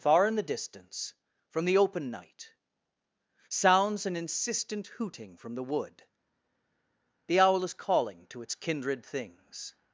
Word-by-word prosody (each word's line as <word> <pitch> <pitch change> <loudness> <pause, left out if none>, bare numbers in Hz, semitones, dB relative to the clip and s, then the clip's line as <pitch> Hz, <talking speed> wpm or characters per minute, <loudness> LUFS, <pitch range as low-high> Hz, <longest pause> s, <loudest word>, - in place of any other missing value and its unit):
Far 160 +6 +7
in 220 - +1
the 215 - +1
distance, 100 - -7 0.3
from 160 +1 -2
the 185 +2 +5
open 190 -8 +2
night, 115 - -14 0.9
Sounds 200 +2 +5
an 185 -3 -2
insistent 210 +5 -2
hooting 115 - -8
from 115 +6 -11
the 130 - -5
wood; 140 +4 -5 1.2
The 175 - +3
owl 190 -1 +6
is 175 - -7
calling 90 - 0
to 120 - -12
its 115 - -5
kindred 140 -6 -3
things. 125 -11 -9
170 Hz, 140 wpm, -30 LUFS, 130-195 Hz, 1.2 s, Far